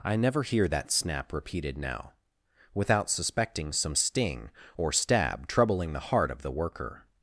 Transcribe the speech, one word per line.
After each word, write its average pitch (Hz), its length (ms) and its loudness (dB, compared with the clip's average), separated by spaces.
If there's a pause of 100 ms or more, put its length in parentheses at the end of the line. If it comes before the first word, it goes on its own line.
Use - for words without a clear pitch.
I 104 120 0
never 127 280 2
hear 110 240 2
that 76 240 -2
snap 73 400 -2
repeated 73 460 -4
now, 67 360 -8 (600)
without 101 360 2
suspecting 82 640 -2
some 76 240 -2
sting 67 540 0 (280)
or 80 160 0
stab 71 540 2
troubling 95 460 2
the - 180 -6
heart 85 200 4
of - 120 -10
the 69 80 -4
worker. 71 540 -6 (180)